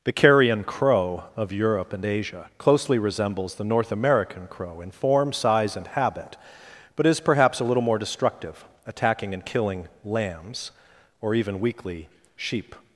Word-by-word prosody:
The - - -1
Carrion 130 -8 +6
Crow 90 -7 +1
of 110 -4 -5
Europe 105 -1 -1
and 100 -1 -8
Asia 105 -4 -5
closely 140 -2 +3
resembles 100 -3 -3
the - - -9
North 115 +1 0
American 105 -5 0
Crow 85 -3 -12
in 90 - -13
form, 140 +6 +1
size 110 -7 +1
and - - -10
habit, - - -4 0.6
but 155 - 0
is 160 -1 +5
perhaps 150 -6 +4
a - - -2
little 125 +1 +1
more 115 -2 +1
destructive, 105 - -4 0.2
attacking 115 -5 -2
and 95 -1 -9
killing 100 -8 -3 0.2
lambs, 105 -1 -6 0.5
or 110 0 -1
even 100 -4 -2
weakly 90 -8 -5 0.3
sheep. - - -6
110 Hz, 155 wpm, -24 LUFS, 95-125 Hz, 0.6 s, Carrion